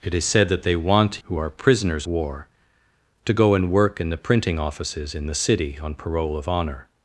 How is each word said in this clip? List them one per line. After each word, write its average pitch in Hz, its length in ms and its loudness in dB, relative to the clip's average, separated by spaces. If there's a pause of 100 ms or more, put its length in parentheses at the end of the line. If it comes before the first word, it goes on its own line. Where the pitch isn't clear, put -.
It 87 100 -4
is 87 120 0
said 101 240 4
that 92 140 -2
they 87 120 2
want 101 480 2
Who 85 160 -6
are 78 120 -4
prisoners 92 580 0
war 78 420 -4 (760)
to - 80 0
go 107 220 6
and 92 160 2
work 101 300 2
in 85 100 -4
the 82 80 -4
printing 101 420 0
offices 76 540 -6
in 76 120 -6
the 78 80 -4
city 78 480 0
on 76 120 -8
parole 80 420 -4
of 73 120 -6
honor 82 400 -4 (160)